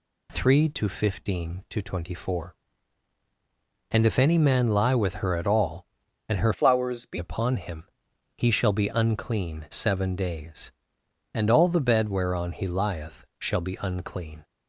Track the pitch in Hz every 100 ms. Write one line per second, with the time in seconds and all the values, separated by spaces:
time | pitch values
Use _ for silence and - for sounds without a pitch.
0 | _ _ - - 131 139 156 - 104 -
1 | 101 - - 92 85 90 - 110 - 87
2 | 82 87 - 90 85 _ _ _ _ _
3 | _ _ _ _ _ _ _ _ _ 113
4 | 110 - 139 170 147 127 120 101 117 127
5 | 98 - 95 87 92 110 82 87 _ _
6 | _ _ - 98 113 107 139 127 123 120
7 | - 180 85 - 120 123 - 82 - _
8 | _ _ _ _ 120 - 113 101 101 117
9 | 113 110 - 110 87 78 76 - 110 95
10 | 95 92 92 80 80 - - _ _ _
11 | _ _ _ 117 107 123 170 170 123 113
12 | 107 95 92 90 87 - 92 90 104 82
13 | 78 - - _ - 92 87 92 95 90
14 | - 92 80 78 - _